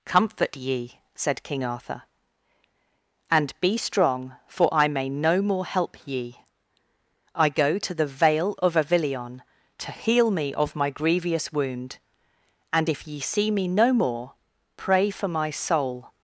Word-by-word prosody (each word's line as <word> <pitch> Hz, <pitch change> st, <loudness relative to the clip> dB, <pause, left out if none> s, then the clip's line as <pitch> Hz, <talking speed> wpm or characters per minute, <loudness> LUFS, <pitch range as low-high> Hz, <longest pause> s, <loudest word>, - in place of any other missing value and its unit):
"Comfort 210 Hz, +1 st, +2 dB
ye," 130 Hz, -2 st, -5 dB
said 145 Hz, -3 st, -2 dB
King 140 Hz, -3 st, -4 dB
Arthur, 120 Hz, -1 st, -6 dB, 1.3 s
"and 155 Hz, -4 st, +3 dB
be 185 Hz, +5 st, +3 dB
strong, 130 Hz, -, 0 dB
for 175 Hz, -3 st, +3 dB
I 150 Hz, -1 st, +5 dB
may 135 Hz, -2 st, -2 dB
no 160 Hz, +7 st, +2 dB
more 195 Hz, -2 st, 0 dB
help 180 Hz, -1 st, -2 dB
ye. 125 Hz, -3 st, -6 dB, 0.9 s
I 155 Hz, -1 st, +4 dB
go 150 Hz, +3 st, +2 dB
to 195 Hz, -2 st, -4 dB
the 160 Hz, -3 st, 0 dB
Vale 155 Hz, +7 st, +2 dB
of 180 Hz, -1 st, +2 dB
Avilion 140 Hz, -6 st, 0 dB, 0.4 s
to -, -, -7 dB
heal 230 Hz, 0 st, +3 dB
me 150 Hz, -7 st, -2 dB
of 150 Hz, 0 st, -1 dB
my 145 Hz, -1 st, 0 dB
grievous 165 Hz, +2 st, -1 dB
wound, 130 Hz, -3 st, -4 dB, 0.7 s
and 165 Hz, 0 st, +3 dB
if 155 Hz, 0 st, -3 dB
ye 150 Hz, -1 st, -8 dB
see 210 Hz, +9 st, 0 dB
me 195 Hz, -3 st, 0 dB
no 220 Hz, +8 st, +4 dB
more, 125 Hz, -, -1 dB, 0.4 s
pray 190 Hz, +2 st, +2 dB
for 200 Hz, 0 st, -4 dB
my 155 Hz, -3 st, -2 dB
soul." 135 Hz, -5 st, -2 dB
155 Hz, 145 wpm, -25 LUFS, 135-180 Hz, 1.3 s, I